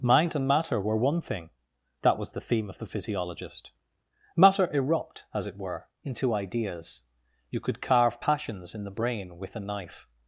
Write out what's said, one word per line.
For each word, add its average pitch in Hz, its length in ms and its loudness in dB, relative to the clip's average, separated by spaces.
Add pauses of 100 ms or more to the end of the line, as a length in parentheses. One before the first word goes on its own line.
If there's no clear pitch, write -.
Mind 131 320 4
and 135 120 0
matter 135 340 2
were 107 160 0
one 143 240 2
thing, 87 300 -6 (500)
that 117 160 4
was 107 140 -6
the 107 100 -6
theme 110 280 0
of 95 100 -14
the 110 80 -8
physiologist. 92 840 -6 (640)
Matter 190 380 6
erupt, 143 600 -2
as 101 120 -2
it 98 120 -8
were, 92 300 -6 (160)
into 127 300 0
ideas. 101 720 -4 (480)
You 120 80 -4
could - 220 -4
carve 120 400 4
passions 104 540 -2
in 104 120 -6
the 101 60 -6
brain 101 460 -4
with 92 180 -10
a 110 40 -4
knife. 101 480 -8 (200)